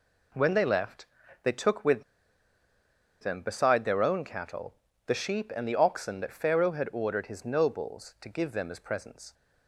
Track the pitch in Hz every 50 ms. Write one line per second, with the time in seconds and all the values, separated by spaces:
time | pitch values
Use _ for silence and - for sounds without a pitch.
0 | _ _ _ _ _ _ _ 131 135 160 185 214 196 131 104 92 98 - - -
1 | - _ _ _ _ - - _ _ 127 123 - - 208 208 - - 147 139 110
2 | - _ _ _ _ _ _ _ _ _ _ _ _ _ _ _ _ _ _ _
3 | _ _ _ _ - 101 90 90 85 - - - 143 131 127 120 110 110 98 98
4 | 107 147 185 190 147 - - 95 90 - - - - - _ _ _ _ _ _
5 | _ - 127 - - - 196 214 214 - - 117 120 113 117 - 156 180 180 -
6 | - - 98 95 95 - - - - 156 160 165 175 180 160 151 139 - - 117
7 | 110 107 98 104 98 - 107 - - 120 131 151 160 143 - 98 78 - - -
8 | - - _ _ - 113 101 160 170 147 107 107 92 85 87 - _ - 113 95
9 | - - - - - - _ _ _ _ _ _ _